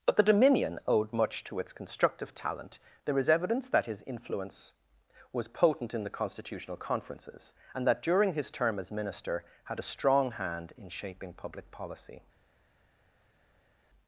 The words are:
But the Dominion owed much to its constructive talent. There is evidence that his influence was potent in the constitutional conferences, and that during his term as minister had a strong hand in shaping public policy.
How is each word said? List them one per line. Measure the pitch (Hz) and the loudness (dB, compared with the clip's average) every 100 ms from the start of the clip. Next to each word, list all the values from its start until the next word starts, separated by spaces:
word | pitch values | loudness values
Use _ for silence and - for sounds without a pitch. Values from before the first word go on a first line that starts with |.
But | - - | 4 4
the | |
Dominion | 202 202 262 202 85 85 - | 6 8 8 6 2 -2 2
owed | 113 107 | 4 4
much | 113 107 - | 2 2 0
to | - 98 | -6 -4
its | - | -6
constructive | - 98 - 156 - 127 | -8 -12 2 0 0 -12
talent. | - - 87 - - - _ | -6 -6 -6 -10 -18 -20 _
There | - 139 | -2 0
is | 131 | 4
evidence | 165 180 247 - | 2 2 -2 2
that | 110 | 0
his | 107 104 - | 0 -8 -8
influence | 120 - 104 95 - - _ _ _ _ - - | -10 -4 -4 -4 -10 -16 _ _ _ _ -20 -6
was | 127 113 | -4 -4
potent | - 165 147 117 | 4 4 4 -4
in | 117 | -4
the | 101 | -4
constitutional | - 104 - - 95 - | -2 -4 -4 -10 -10 -8
conferences, | 90 - 120 - - - - - _ - | -8 -4 -4 -4 -12 -12 -16 -18 _ -12
and | 131 127 | -2 0
that | 117 | 2
during | 160 180 208 | 2 2 2
his | 151 131 | 0 -6
term | - 120 104 | -2 0 0
as | 90 | -4
minister | 107 104 - - 85 - _ | -4 -4 -4 -4 -4 -6 _
had | - 117 | -8 -6
a | |
strong | - - 139 139 131 | -6 0 2 4 2
hand | 107 92 85 85 - | -2 -4 -4 -8 -12
in | 95 | -12
shaping | - 101 90 92 | -8 -8 -8 -12
public | 90 87 98 - | -10 -10 -10 -14
policy. | - 90 92 - - _ _ _ _ _ _ _ _ _ _ _ _ _ _ _ _ _ _ | -10 -8 -8 -12 -16 _ _ _ _ _ _ _ _ _ _ _ _ _ _ _ _ _ _